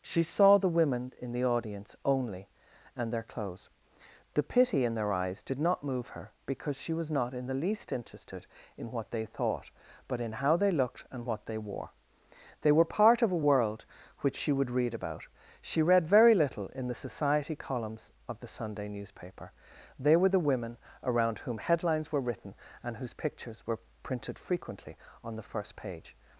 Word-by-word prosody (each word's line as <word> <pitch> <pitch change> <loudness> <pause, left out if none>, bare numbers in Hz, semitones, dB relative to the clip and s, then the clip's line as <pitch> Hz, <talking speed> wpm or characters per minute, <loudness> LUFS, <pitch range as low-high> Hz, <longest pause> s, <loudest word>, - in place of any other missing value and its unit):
She 170 - +3
saw 200 +4 +8
the 190 -2 +1
women 135 -7 +1
in 125 -1 -7
the 125 +1 -1
audience 110 -5 -2
only, 115 -9 -1 0.5
and 120 -1 -3
their 115 -1 -2
clothes. 100 -4 -7 0.6
The 150 - +3
pity 165 - +3
in 115 -1 0
their 105 -2 -1
eyes 90 +1 -2
did 135 0 -3
not 170 0 +1
move 130 -4 -3
her, - - -12
because 140 +1 -3
she 145 +5 -1
was 165 -1 -3
not 130 -4 -1
in 125 0 -5
the 130 +1 -2
least 200 +8 -1
interested 120 -2 -6 0.3
in - - -7
what 115 -2 -6
they 110 -1 -3
thought, 110 - -3 0.4
but 125 - -3
in 115 -2 -3
how 140 +8 +3
they 200 +2 +3
looked 130 -7 -1
and 125 -1 -8
what 110 -3 -4
they 110 -1 -4
wore. 105 -2 -7 0.7
They 150 - +6
were 165 +2 +6
part 225 +6 +6
of 230 - +5
a 165 -5 0
world 120 -7 +3 0.3
which 140 - 0
she 145 - +2
would 135 -2 0
read 120 -2 0
about - - -6 0.3
she 160 - +4
read 180 0 +5
very 220 +5 +9
little 135 - 0
in 130 -2 -6
the 125 - -3
society 145 +4 +1
columns 110 -6 -6 0.2
of - - -7
the - - -11
Sunday 105 -1 -3
newspaper. 100 -3 -11 0.4
They 150 +5 +6
were 190 +2 +5
the 190 -3 +2
women 120 -5 0 0.3
around 115 -3 +1
whom 120 -5 -5
headlines 160 +3 0
were 145 - +2
written 120 -6 -5 0.3
and 120 -2 -6
whose 125 0 -6
pictures 120 -7 -6
were 115 -1 -2 0.2
printed 130 -3 -5
frequently 175 - -6 0.3
on 115 -1 -7
the 110 - -10
first 105 -1 -4
page. 90 -6 -10
125 Hz, 190 wpm, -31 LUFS, 115-155 Hz, 0.7 s, very